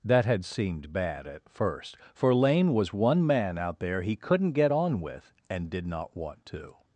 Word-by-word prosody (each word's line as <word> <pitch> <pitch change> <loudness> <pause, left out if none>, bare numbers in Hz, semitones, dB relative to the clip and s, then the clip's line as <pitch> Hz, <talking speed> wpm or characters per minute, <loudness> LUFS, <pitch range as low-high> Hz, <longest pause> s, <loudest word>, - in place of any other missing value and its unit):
That 125 -1 +5
had 115 -6 +1
seemed 80 -10 -5
bad 90 -2 -4
at - - -15
first, - - -5 0.2
for 130 -1 +3
Lane 145 +7 +4
was 105 -6 0
one 120 - +3
man 120 - +1
out 85 -1 -5
there 90 +1 -3
he 110 +4 -2
couldn't 180 - +1
get 145 0 +4
on 150 - +1
with 75 - -12 0.2
and 85 -3 -5
did 90 0 -6
not 80 -2 -7
want - - -10
to. - - -14
110 Hz, 200 wpm, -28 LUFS, 90-145 Hz, 0.2 s, That